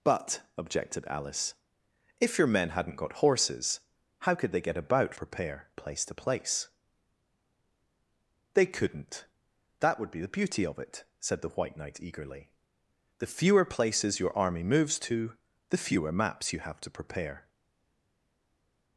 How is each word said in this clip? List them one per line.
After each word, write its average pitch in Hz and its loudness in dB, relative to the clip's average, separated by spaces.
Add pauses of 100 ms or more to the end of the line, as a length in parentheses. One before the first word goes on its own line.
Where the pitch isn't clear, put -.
But," - 2 (160)
objected - -4
Alice, 71 -6 (640)
if 240 2
your 160 6
men 95 4
hadn't 87 -2
got - -6
horses - 2 (440)
how 180 4
could 117 -2
they 90 0
get 85 -2
about 113 2
prepare - -8
place - -8
to - -12
place - -4 (1800)
"They 190 8
couldn't. - -4 (520)
That 160 2
would 117 -4
be - -8
the - -4
beauty 185 -2
of 71 -6
it," - -12 (160)
said - -4
the - -6
White 82 -4
Knight 73 -12
eagerly 73 -12 (680)
;the 107 -4
fewer 190 6
places 110 0
your 90 0
army 90 2
moves 143 2
to, 113 -2 (320)
the - 2
fewer 78 0
maps 95 -2
you 85 -4
have 78 -10
to - -12
prepare. - -8 (1500)